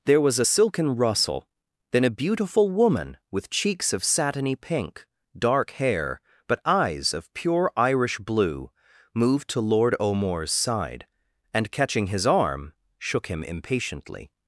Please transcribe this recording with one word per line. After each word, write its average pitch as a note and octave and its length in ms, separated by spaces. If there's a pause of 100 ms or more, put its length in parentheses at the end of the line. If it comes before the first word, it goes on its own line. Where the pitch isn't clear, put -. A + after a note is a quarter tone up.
There D3 160
was C3 180
a A#2+ 60
silken E3 520
rustle, A2 520 (440)
then B2 140
a B2 60
beautiful G3+ 580
woman D#3 480 (140)
with - 180
cheeks - 440
of F#2+ 100
satiny C#3 520
pink, C3 500 (320)
dark A#2+ 340
hair, E2 500 (260)
but - 180
eyes A2 480
of D#2+ 200
pure E3+ 420
Irish B2 440
blue, F#2 520 (420)
moved B2+ 360
to B2+ 120
Lord A2 380
O'More's G2 540
side, D#2+ 520 (480)
and A2 180
catching B2 360
his F#2+ 180
arm, D2+ 480 (240)
shook - 300
him D#2+ 160
impatiently. E2 880 (160)